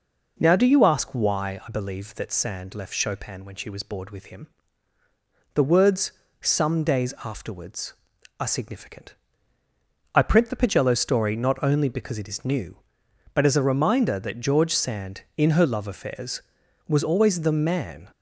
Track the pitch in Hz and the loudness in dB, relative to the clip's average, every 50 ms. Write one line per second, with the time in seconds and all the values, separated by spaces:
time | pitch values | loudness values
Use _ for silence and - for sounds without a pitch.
0 | _ _ _ _ _ _ _ _ 160 165 175 190 240 247 277 285 233 175 151 123 | _ _ _ _ _ _ _ _ 4 4 6 6 6 6 6 6 6 6 4 2
1 | - - - 123 110 101 101 98 98 98 95 98 - - 107 110 98 98 95 95 | -2 -6 -2 0 0 2 0 0 -2 -4 -6 -8 -10 -8 -6 -6 -4 -4 -6 -8
2 | 98 - - - 101 - - - - 117 98 92 92 95 - 107 95 - - - | -8 -10 -8 -10 -8 -6 -4 -4 -4 -4 -6 -8 -10 -10 -10 -10 -10 -8 -6 -4
3 | - 107 98 95 - - 98 95 95 98 98 - - 104 98 98 - _ 104 95 | -4 -4 -4 -6 -8 -12 -12 -14 -14 -14 -14 -12 -10 -10 -10 -10 -8 _ -8 -8
4 | 98 98 104 95 - - 95 95 143 _ _ _ _ _ _ _ _ _ _ _ | -8 -10 -12 -14 -14 -16 -18 -18 -18 _ _ _ _ _ _ _ _ _ _ _
5 | _ _ _ _ _ _ _ _ _ _ _ - 135 143 165 185 190 202 190 190 | _ _ _ _ _ _ _ _ _ _ _ 0 2 4 6 6 6 4 4 0
6 | - - _ _ _ _ _ _ - - - - 160 156 165 165 151 156 139 127 | -6 -8 _ _ _ _ _ _ -4 -4 -2 0 0 0 0 0 2 2 0 0
7 | 127 123 - - - 113 104 - - - 101 90 85 95 _ - - - - _ | 0 -4 -6 -8 -10 -10 -10 -8 -10 -10 -10 -10 -12 -12 _ -12 -12 -12 -14 _
8 | _ _ _ _ _ - _ _ 135 120 - - 107 - 104 - - - - - | _ _ _ _ _ -20 _ _ -6 -4 -4 -4 -6 -8 -12 -14 -14 -18 -20 -20
9 | - - - _ _ _ _ _ _ _ _ _ _ _ _ _ _ _ _ _ | -20 -20 -20 _ _ _ _ _ _ _ _ _ _ _ _ _ _ _ _ _
10 | _ _ - 147 131 - - 220 233 - - - - 214 - 160 131 127 123 - | _ _ 2 2 4 6 4 4 4 2 -2 -2 -2 2 2 2 2 2 2 0
11 | - - 135 113 110 104 110 113 120 131 135 - - 139 143 151 147 131 - 127 | 0 -2 0 0 0 0 -2 0 0 -2 -2 0 0 0 2 2 0 -2 -2 -6
12 | - - 120 107 101 101 98 - - 127 139 131 92 82 - _ _ _ _ _ | -8 -6 -8 -8 -6 -8 -10 -8 -4 -2 -2 -2 -4 -8 -12 _ _ _ _ _
13 | _ _ _ _ _ - _ 143 139 143 123 143 131 135 131 139 151 180 226 269 | _ _ _ _ _ -4 _ 2 2 4 4 4 2 2 2 2 2 2 2 2
14 | 240 147 104 98 101 107 - 120 120 139 139 151 165 165 - - - 135 110 101 | 2 0 0 -2 -4 -6 -8 -4 -2 0 2 2 2 2 0 -4 -2 -4 -6 -6
15 | 95 95 98 - - _ _ - 151 160 147 170 175 139 117 107 101 104 95 - | -8 -10 -12 -14 -18 _ _ 2 2 4 4 4 4 2 2 -4 -4 -6 -10 -10
16 | - 110 - - 120 120 - - _ _ _ _ _ _ _ _ _ - 151 147 | -12 -12 -10 -10 -10 -10 -10 -12 _ _ _ _ _ _ _ _ _ 0 0 0
17 | - - 165 202 220 214 180 175 156 160 156 151 151 160 180 180 117 87 73 78 | 2 2 2 4 4 2 2 2 0 0 2 2 0 0 0 -2 -4 -8 -10 -14
18 | 82 - _ _ | -18 -20 _ _